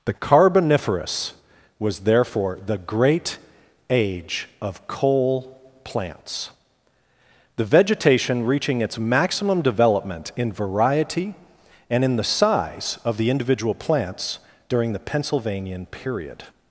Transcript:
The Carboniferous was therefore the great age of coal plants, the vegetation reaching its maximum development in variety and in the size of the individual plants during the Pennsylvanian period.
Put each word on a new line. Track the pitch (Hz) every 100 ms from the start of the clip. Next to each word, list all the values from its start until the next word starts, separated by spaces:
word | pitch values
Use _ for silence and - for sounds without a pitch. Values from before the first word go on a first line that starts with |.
The | -
Carboniferous | - - 147 185 185 160 147 - 90 - - - - _ _ _ _
was | 107 87
therefore | 98 113 123 110 98 -
the | 98 104
great | 87 110 131 160 - - - _ _ _ -
age | 127 104 90 82 - - _
of | 104 92 -
coal | - 139 135 127 131 127 - - _
plants, | - 117 90 - - - - _ _ _ _ _ _ _ _ _ _
the | -
vegetation | 107 147 196 214 156 127 - 123
reaching | 117 143 - 123
its | 107 -
maximum | 113 127 180 - 202 185
development | 135 107 117 101 95 85 78
in | - 120
variety | 90 101 98 120 147 147 170 196 190 - _ _ - _
and | 120
in | 131
the | 120
size | 101 - 214 170 80 85 - -
of | 120 107
the | 113
individual | 135 123 123 113
plants | 98 - 151 92 92 - - _ _ _
during | 123 117
the | 101
Pennsylvanian | - 147 143 143 110 98 95 92
period. | 90 - 131 113 73 62 - _ _